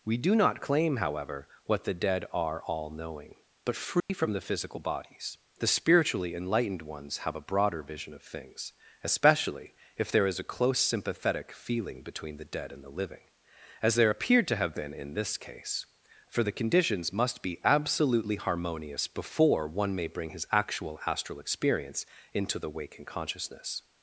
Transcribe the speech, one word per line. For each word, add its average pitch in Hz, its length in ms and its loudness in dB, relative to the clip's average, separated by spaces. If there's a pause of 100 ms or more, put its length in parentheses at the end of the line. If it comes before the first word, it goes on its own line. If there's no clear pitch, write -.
We 113 140 0
do 156 180 4
not 156 260 4
claim, 147 360 2
however, 73 500 -2 (180)
what 104 180 2
the 101 100 0
dead 92 400 2
are 80 300 0
all 80 260 -4
knowing; 78 460 -8 (300)
but 120 100 0
free - 380 -2
from 135 200 0
the 98 80 -2
physical - 380 -4
bodies, - 580 -6 (220)
the 113 80 0
spiritually 117 680 2
enlightened 95 480 0
ones 73 360 -10
have 78 180 -4
a 76 120 -8
broader 98 360 2
vision 76 320 -10
of 71 80 -18
things, - 500 -12 (300)
especially 76 720 4 (240)
if 107 120 0
there 104 140 6
is 92 140 0
a 92 100 -6
close 127 300 2
sympathetic 92 720 0
feeling 87 500 -4
between 76 360 -8
the 76 80 -10
dead 73 260 -6
and 69 120 -14
the 69 60 -14
living, 85 400 -6 (540)
as 113 100 4
there 117 160 6
appeared 220 400 4
to - 80 0
have 92 180 0
been 73 200 -6
in 73 220 -8
this 104 220 -2
case, - 480 -10 (440)
for 117 160 0
the 101 140 -2
conditions 113 520 2
must 117 320 0
be 90 220 -4
absolutely 123 720 4
harmonious 85 720 -2
before 95 580 2
one 98 280 0
may 87 120 -2
bring 82 220 -4
his 82 200 -8
actual 92 580 0
astral 78 340 -4
experience 78 640 -2 (260)
into 98 260 -2
the 82 120 -4
waking 76 340 -8
consciousness. - 800 -8 (220)